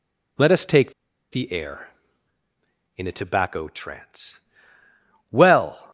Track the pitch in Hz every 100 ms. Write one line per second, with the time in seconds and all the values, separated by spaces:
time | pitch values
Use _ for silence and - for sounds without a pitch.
0 | _ _ _ - 147 180 - 147 123 _
1 | _ _ _ - 127 87 73 69 - _
2 | _ _ _ _ _ _ _ _ _ -
3 | 92 - 92 113 107 85 78 - - 69
4 | - - - - _ _ _ _ _ _
5 | _ _ _ 113 180 147 78 - -